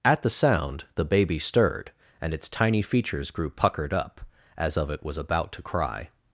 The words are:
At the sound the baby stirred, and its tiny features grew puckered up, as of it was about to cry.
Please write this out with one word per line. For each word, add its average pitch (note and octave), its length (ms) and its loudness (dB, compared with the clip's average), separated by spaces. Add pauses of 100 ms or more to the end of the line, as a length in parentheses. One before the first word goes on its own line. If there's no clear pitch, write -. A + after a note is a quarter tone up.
At C#3+ 200 4
the C3 80 2
sound D#2 560 2 (100)
the E2+ 80 0
baby E2+ 360 2
stirred, - 520 2 (300)
and D#2+ 120 -2
its D#2 140 -6
tiny A2 340 2
features G2 500 -2
grew D#2+ 180 -4
puckered D2+ 420 0
up, - 300 -4 (340)
as D#2 220 -2
of D2 120 0
it D2 140 -6
was D#2 140 -6
about E2 360 -2
to - 80 -14
cry. B1 460 -4 (260)